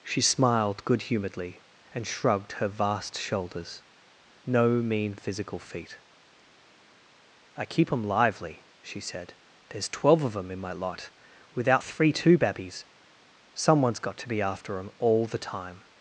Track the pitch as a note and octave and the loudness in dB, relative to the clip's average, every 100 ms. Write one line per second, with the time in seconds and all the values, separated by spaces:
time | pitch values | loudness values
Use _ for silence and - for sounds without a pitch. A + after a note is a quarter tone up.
0 | - - - - B2+ A#2 G#2 G2+ - A#2+ | -4 0 0 4 4 4 2 -2 0 0
1 | - A2+ G2 - F2+ - _ _ - B2 | 0 -4 -4 -8 -10 -12 _ _ -12 -8
2 | A2 - C3 G2+ G2+ - G#2+ G#2+ G#2 G2+ | -8 0 2 2 -2 -4 -4 0 0 0
3 | - - - G#2 F2 F2 E2+ - _ _ | -6 -10 -4 -4 -4 -8 -10 -16 _ _
4 | _ _ _ - - B2 A#2+ A#2+ A#2 G#2+ | _ _ _ -14 0 4 4 4 0 -2
5 | G#2 G2 - G2 G2 F2+ - F2 - - | -2 -4 -8 -6 -6 -8 -10 -12 -12 -18
6 | _ _ _ _ _ _ _ _ _ _ | _ _ _ _ _ _ _ _ _ _
7 | _ _ _ _ _ - A2+ - E3 C3 | _ _ _ _ _ -10 -4 0 2 0
8 | G#2 G2+ A#2 - E2+ D2+ - _ - G2+ | 0 2 2 0 -12 -14 -20 _ -14 -12
9 | - F2+ F2 - _ _ _ G#2+ - - | -10 -10 -12 -18 _ _ _ -8 -8 2
10 | C#3+ D#3+ C3+ G#2 F#2 F#2 F#2 F2 F#2 F2 | 6 6 4 -4 -8 -8 -8 -6 -6 -8
11 | - _ - - - - A#2+ B2+ - - | -14 _ -20 -20 -10 -2 2 2 0 2
12 | D#3 - E3 E3+ A2 F#2+ F#2 - - _ | 2 4 6 6 4 -2 -10 -14 -18 _
13 | _ _ _ _ _ - - D3+ B2+ G#2+ | _ _ _ _ _ -2 4 6 4 0
14 | G#2+ - A#2+ A2 G2 F#2 - F#2+ G2 - | -6 -8 -4 -2 -2 -4 -8 -8 -8 -2
15 | A#2 A2+ A2+ A2 - G2+ F2+ F2+ - _ | 2 4 2 -4 -6 -8 -10 -16 -20 _